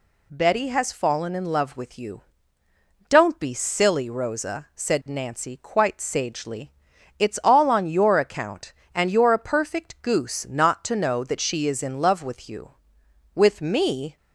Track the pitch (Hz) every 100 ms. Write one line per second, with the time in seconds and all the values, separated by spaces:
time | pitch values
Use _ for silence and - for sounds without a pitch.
0 | _ _ _ 143 170 226 269 254 254 -
1 | 165 151 175 185 180 156 139 127 123 -
2 | 117 87 _ _ _ _ _ _ _ _
3 | _ 294 339 - 139 123 - - 202 160
4 | 123 120 120 113 - 110 - - - 151
5 | 139 143 127 117 - 127 - - 208 -
6 | - 147 123 - - 110 143 _ _ _
7 | _ _ 208 - - 269 294 226 175 170
8 | 214 180 135 - 107 98 - _ _ 175
9 | 180 214 240 226 - 294 302 339 _ -
10 | - 214 120 - 127 135 165 - - 226
11 | 151 123 127 143 - 165 147 135 139 135
12 | 165 190 135 120 - 104 - _ _ _
13 | _ _ _ - 202 - 156 233 381 131
14 | 151 _ _